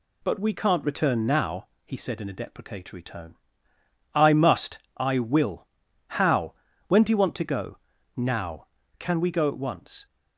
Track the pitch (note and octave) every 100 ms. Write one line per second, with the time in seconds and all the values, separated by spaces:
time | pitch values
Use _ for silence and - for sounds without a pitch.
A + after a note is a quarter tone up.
0 | _ _ F#3 F3+ G#3+ - G#3+ F3 D3 C#3+
1 | D3 A#2+ A2 D3 F2+ F2+ - _ _ C3+
2 | - G#2+ G2+ F#2+ A#2 - - G2+ F2+ F2+
3 | - F2+ E2 - _ _ _ _ _ _
4 | _ D3 D3+ D3+ E3 B2 - - _ -
5 | C3 C3 A2+ D3+ A#2+ E2 _ _ _ _
6 | _ - F#3 A#2+ D#2+ _ _ _ _ G3+
7 | G#3+ G#3+ F#3+ - D#3 B2+ F#2+ G2 _ _
8 | _ - B2+ A#2 F2+ D2+ _ _ _ _
9 | - E3+ F3 E3+ D3+ A#2+ C3 F2 - -
10 | - _ _